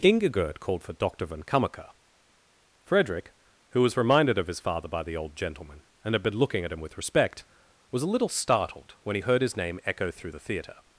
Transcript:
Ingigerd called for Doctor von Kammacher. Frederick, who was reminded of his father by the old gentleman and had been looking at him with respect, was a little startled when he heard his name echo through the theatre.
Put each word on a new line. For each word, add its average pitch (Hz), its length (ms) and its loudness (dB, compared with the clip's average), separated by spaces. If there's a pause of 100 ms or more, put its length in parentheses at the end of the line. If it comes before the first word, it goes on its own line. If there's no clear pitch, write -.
Ingigerd 131 560 2
called 90 220 -2
for - 120 -12
Doctor 92 320 -2
von 78 180 -12
Kammacher. - 480 -2 (920)
Frederick, 131 500 0 (360)
who 127 120 2
was 123 140 4
reminded 131 420 6
of 92 100 0
his 87 120 -6
father 85 280 -4
by 82 160 -4
the 82 120 -6
old 78 200 -6
gentleman 76 480 -8 (200)
and 110 120 0
had 101 80 0
been 104 140 0
looking 110 280 0
at 82 60 -6
him 80 100 -8
with 80 160 -10
respect, - 480 0 (460)
was 127 100 -2
a 156 60 -2
little 226 220 0
startled - 760 0
when 104 120 -2
he 101 60 0
heard 127 200 2
his 123 140 0
name 87 300 -4
echo 95 240 -2
through 82 220 -10
the 76 100 -12
theatre. - 360 -8 (220)